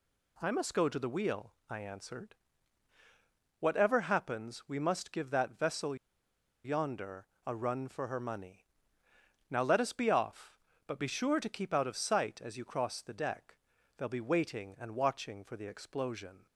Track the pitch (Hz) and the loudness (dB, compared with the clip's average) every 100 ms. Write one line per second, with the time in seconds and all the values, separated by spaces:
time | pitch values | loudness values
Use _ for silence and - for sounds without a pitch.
0 | _ _ _ - 165 226 - - 156 143 | _ _ _ -4 -2 0 0 2 2 2
1 | 127 151 208 104 - _ _ 110 101 98 | -2 0 0 -2 -6 _ _ -6 -6 -8
2 | - 127 208 - _ _ _ _ _ _ | -10 -12 -12 -20 _ _ _ _ _ _
3 | - _ _ _ _ _ 160 - 208 247 | -20 _ _ _ _ _ 0 4 4 4
4 | 165 196 - 113 113 113 - 143 156 180 | 4 2 2 -6 -6 -12 -6 0 2 0
5 | - 170 139 135 123 123 156 - 151 135 | -4 -6 0 2 2 0 -2 0 -4 -4
6 | _ _ _ _ _ _ 123 147 151 110 | _ _ _ _ _ _ -2 0 0 -4
7 | 98 95 - _ - 117 120 127 131 - | -6 -8 -14 _ -6 -2 0 0 -4 -6
8 | 127 127 120 107 92 98 _ _ _ _ | -4 -2 -4 -6 -8 -18 _ _ _ _
9 | _ _ _ _ _ 123 127 196 240 - | _ _ _ _ _ 2 6 6 4 2
10 | 233 143 107 - - _ _ _ - 139 | 4 4 4 -6 -20 _ _ _ -8 -4
11 | 139 - 262 302 226 - 190 147 127 - | -2 0 2 2 0 -4 2 2 2 -2
12 | - 208 110 - 123 113 117 139 120 - | 2 2 2 -4 -10 -8 -6 -2 -2 -2
13 | - 104 147 - - _ _ _ _ - | -10 -4 -4 -4 -10 _ _ _ _ -6
14 | 123 123 113 170 160 113 98 95 113 110 | -4 -2 2 2 2 -4 -8 -10 -8 2
15 | 135 - - 101 98 110 104 - - 139 | 2 2 -10 -10 -10 -8 -8 -10 -8 -4
16 | 131 110 95 95 _ | -4 -4 -10 -16 _